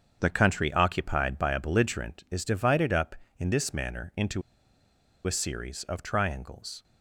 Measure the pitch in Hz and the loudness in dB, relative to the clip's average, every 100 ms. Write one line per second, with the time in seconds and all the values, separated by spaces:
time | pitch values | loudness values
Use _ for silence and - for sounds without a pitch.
0 | _ _ 90 - 104 - 78 76 90 - | _ _ 0 6 4 4 0 4 4 2
1 | - 73 67 67 73 69 76 95 117 - | -2 0 0 0 0 0 2 2 4 0
2 | 57 - _ 90 - 98 120 151 151 87 | -8 -10 _ -6 -2 0 2 2 2 2
3 | 80 - - _ 90 127 - 78 64 60 | 0 -8 -20 _ 0 0 0 -4 -4 -6
4 | - - 104 95 - _ _ _ _ _ | -8 -2 -2 -2 -8 _ _ _ _ _
5 | _ _ 92 - - 60 60 - - 95 | _ _ -4 -2 -4 -4 -8 -10 -6 -6
6 | - 104 98 67 62 - - - _ _ | -2 0 0 -2 -10 -12 -14 -14 _ _